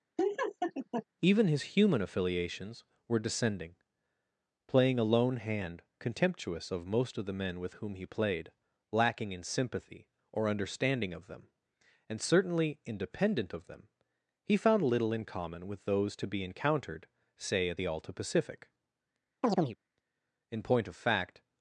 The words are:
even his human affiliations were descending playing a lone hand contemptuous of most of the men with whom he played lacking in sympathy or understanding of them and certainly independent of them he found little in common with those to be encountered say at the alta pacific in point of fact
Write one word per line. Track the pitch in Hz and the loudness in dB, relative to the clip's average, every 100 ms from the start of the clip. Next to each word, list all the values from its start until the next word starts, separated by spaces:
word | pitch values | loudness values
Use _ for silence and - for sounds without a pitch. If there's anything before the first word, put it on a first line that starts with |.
| _ - 392 403 440 - 349 - - 233 - _ | _ 0 0 2 -4 -2 -4 -4 -6 -6 -6 _
even | 175 202 202 | 4 6 4
his | 143 - | 2 0
human | - 208 131 | 4 4 4
affiliations | 90 104 90 90 87 - 98 113 _ _ - | 0 0 0 0 -2 -6 -12 -14 _ _ -2
were | 117 | 0
descending | 113 - 117 98 82 - _ _ _ _ _ _ _ _ _ | 0 0 0 -2 -8 -14 _ _ _ _ _ _ _ _ _
playing | 131 131 123 | 4 4 4
a | |
lone | 110 113 127 127 | 4 4 4 0
hand | 110 107 87 85 _ _ | -4 -4 -4 -10 _ _
contemptuous | 120 113 180 175 - 82 - | -6 0 0 0 -6 -6 -6
of | 92 87 | -6 0
most | 110 123 - | 0 0 -4
of | 98 | -6
the | |
men | 95 95 90 | -4 -4 -4
with | 90 | -8
whom | - 107 92 | -8 -10 -8
he | 92 | -8
played | - 107 85 82 _ _ _ _ | -2 0 0 -6 _ _ _ _
lacking | 110 117 - 104 | 2 2 0 -8
in | 90 | -8
sympathy | 87 - 127 95 - 90 _ _ _ | -4 -2 -2 -4 -8 -20 _ _ _
or | 110 110 | -2 0
understanding | 104 98 - 131 135 98 | 0 -4 0 0 0 -2
of | 85 - | -6 -12
them | - - _ _ _ _ _ _ | -18 -18 _ _ _ _ _ _
and | 110 | -8
certainly | - 170 185 170 160 - - | 2 2 4 0 -2 -4 -10
independent | 104 95 - 208 175 95 | -6 -6 0 0 0 -4
of | 85 - | -8 -12
them | 71 - _ _ _ _ _ | -20 -20 _ _ _ _ _
he | - 202 | 0 4
found | 220 220 | 4 4
little | 143 120 113 | 4 2 2
in | 113 104 | -2 -4
common | 95 82 85 92 | -8 -8 -8 -10
with | 101 | -8
those | - 98 101 - | 0 2 2 -2
to | 101 | -6
be | 101 | -4
encountered | 92 - 143 151 - 82 - _ _ _ | -6 -2 0 0 -4 -12 -14 _ _ _
say | - 101 90 | -2 0 0
at | |
the | 85 90 | 0 -4
alta | 80 - | -4 -8
pacific | - 104 175 - - - _ _ _ _ _ _ _ 240 196 143 101 _ _ _ _ _ _ _ | -10 0 0 0 -14 -20 _ _ _ _ _ _ _ 2 2 0 -4 _ _ _ _ _ _ _
in | 113 | -8
point | - 123 98 | 2 2 2
of | - | -2
fact | 120 104 90 _ _ _ | 0 0 -2 _ _ _